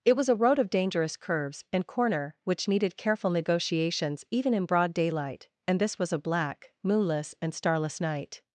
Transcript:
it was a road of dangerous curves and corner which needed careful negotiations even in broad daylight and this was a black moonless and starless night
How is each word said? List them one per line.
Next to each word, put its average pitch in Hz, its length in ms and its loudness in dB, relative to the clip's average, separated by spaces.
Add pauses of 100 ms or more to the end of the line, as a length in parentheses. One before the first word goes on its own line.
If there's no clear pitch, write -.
it 247 120 6
was 262 140 0
a 247 60 4
road 240 220 4
of 226 140 0
dangerous 185 440 0
curves 147 560 -4
and 185 140 -2
corner 165 580 -2
which - 240 -2
needed 202 300 0
careful 214 320 0
negotiations 165 1000 0
even 254 200 0
in 196 140 2
broad 175 300 0
daylight 160 520 -2 (200)
and 185 120 2
this 170 200 -2
was 180 120 -2
a 170 60 0
black 160 540 -4 (100)
moonless 185 580 0
and 160 140 -2
starless 160 480 -2
night 156 400 -6 (180)